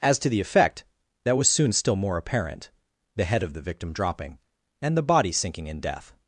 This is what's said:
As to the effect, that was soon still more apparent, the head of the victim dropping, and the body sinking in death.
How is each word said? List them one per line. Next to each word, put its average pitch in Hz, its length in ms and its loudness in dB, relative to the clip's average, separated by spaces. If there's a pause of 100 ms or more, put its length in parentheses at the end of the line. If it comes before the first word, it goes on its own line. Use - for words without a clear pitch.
As 135 180 4
to 147 100 0
the 110 120 2
effect, 95 420 2 (420)
that 123 120 2
was - 100 2
soon 147 240 4
still 107 240 0
more 95 220 -2
apparent, - 540 -6 (440)
the 101 100 0
head 101 180 0
of 80 100 -6
the 78 80 -10
victim 85 300 -8
dropping, 85 480 -6 (420)
and 156 160 0
the 160 60 0
body 143 280 4
sinking 82 360 -4
in 78 140 -8
death. 71 320 -6 (140)